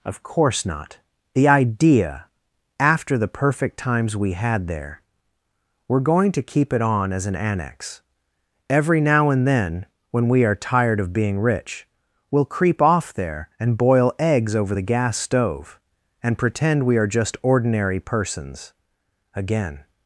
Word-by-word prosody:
"Of - - -10
course - - 0
not. - - -9 0.4
The 135 +3 +5
idea! 125 - +4 0.5
After 145 -2 +2
the 105 - -1
perfect 140 0 -2
times 115 -4 -2
we 100 -2 -2
had 110 -1 -3
there! 75 -4 -10 0.8
We're 130 +2 0
going 185 +5 +4
to 140 -6 -3
keep 145 -3 -1
it 120 - +1
on 105 -4 -1
as 95 +2 -5
an 100 - -4
annex. 95 - -7 0.7
Every 155 +4 +3
now 150 0 +4
and 130 -2 +2
then, 95 -9 -1 0.3
when 120 0 0
we 125 -1 +4
are 105 -2 +2
tired 115 0 0
of 90 -3 -5
being 105 -3 -1
rich, 115 -1 -3 0.4
we'll 145 0 +2
creep 175 +3 0
off 165 +2 +4
there 80 -3 -8
and 115 +1 -1
boil 125 +1 +4
eggs 130 -9 +1
over 105 -2 -1
the 100 -1 -3
gas 120 +2 -1
stove 125 -3 -2 0.4
and 120 -2 -2
pretend 135 +4 0
we 125 -1 +2
are 105 -1 +2
just 110 +1 -2
ordinary 115 -7 +1
persons 70 -1 -7 0.6
again." 95 -8 -5
120 Hz, 155 wpm, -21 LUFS, 100-135 Hz, 0.8 s, The